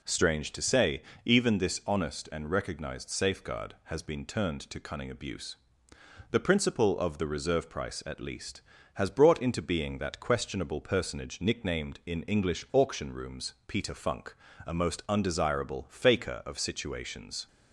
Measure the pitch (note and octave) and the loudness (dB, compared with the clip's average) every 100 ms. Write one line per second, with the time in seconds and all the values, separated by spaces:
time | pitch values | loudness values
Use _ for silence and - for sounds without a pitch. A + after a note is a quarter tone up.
0 | - - F2 D#2 C#2+ - - C3 F#2 C2+ | -4 2 4 4 -4 -4 2 4 4 0
1 | - - - B2 A#2+ G2+ F#2 - - G2+ | -8 -10 4 6 6 2 0 -2 0 0
2 | D2+ - - D#2 D2+ F#2+ - D2+ C#2+ B1+ | 0 -4 -10 -8 -2 -2 -2 -8 -8 -8
3 | - - G2 F#2 - A#1 G1+ - - D#2+ | -8 0 0 0 -6 -8 -8 -14 -8 -6
4 | - D2 C#2 - F#2+ C#2 - - - D2+ | -4 -8 -4 -2 -2 -2 -10 -12 -10 -10
5 | C2 C2 C#2+ G#1+ - - _ _ _ - | -8 -10 -10 -8 -12 -14 _ _ _ -20
6 | - - - A2+ - G3+ F#3 - G#2+ F2+ | -20 -20 -2 0 4 4 4 4 4 4
7 | F2 D2+ D#2 D2 D2+ E2 - - A#1+ - | 0 0 -2 -2 2 0 0 -8 -6 -8
8 | - - C#2 A#1+ - - _ - - - | -10 -8 -8 -10 -12 -16 _ -20 -16 -4
9 | G2 - D#3 D#3+ B2+ A2+ E2+ E2+ A#2+ C2+ | -2 8 8 8 2 -2 0 0 0 -4
10 | C#2+ - - A#2+ - G2+ D#2+ D2 - F#2+ | -6 -6 0 0 0 -4 -4 -4 0 0
11 | E2 D2 C2 - F2+ A#2 F#2 E2 D2 C#2+ | 0 -8 -8 -2 0 0 0 -2 -4 -10
12 | - E2+ - G#2 F#2 D#2+ - C3 C3+ - | -6 -6 0 2 2 0 2 4 4 0
13 | C#2+ B1+ C2 B1+ - - - G2+ - - | -8 -8 -10 -10 -10 -12 -6 -4 -4 -4
14 | - C2+ - - - - - E2+ F2 - | -4 -4 -10 -20 -20 -16 -6 0 0 -2
15 | - G#2 G2 E2+ D2+ C#2+ C2+ C2+ - - | 0 0 2 2 2 0 -2 -6 -8 2
16 | B2+ A#2 - A#1+ - - - - D2+ B1+ | 4 4 0 -8 -8 -6 -6 -6 -8 -8
17 | B1 - G1+ - - _ _ | -8 -12 -10 -12 -12 _ _